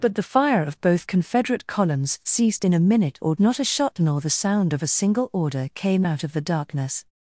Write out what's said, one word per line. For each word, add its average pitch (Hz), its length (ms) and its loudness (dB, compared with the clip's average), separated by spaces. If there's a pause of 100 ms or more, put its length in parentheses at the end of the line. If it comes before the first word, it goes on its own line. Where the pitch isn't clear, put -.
But 214 140 0
the 208 80 -2
fire 262 400 2
of 143 180 -6
both 175 240 2
Confederate 240 600 0
columns 143 560 -2
ceased - 420 0
in 185 80 4
a 170 80 4
minute 190 400 2
or 160 200 -2
not 226 220 2
a 254 40 0
shot - 360 -2
nor 151 180 2
the 151 100 -4
sound 196 440 0
of 143 100 -2
a 156 40 -4
single 208 440 0
order 139 440 -2
came 190 300 0
out 160 200 -2
of 151 80 -8
the 156 80 -2
darkness. 147 640 -4 (200)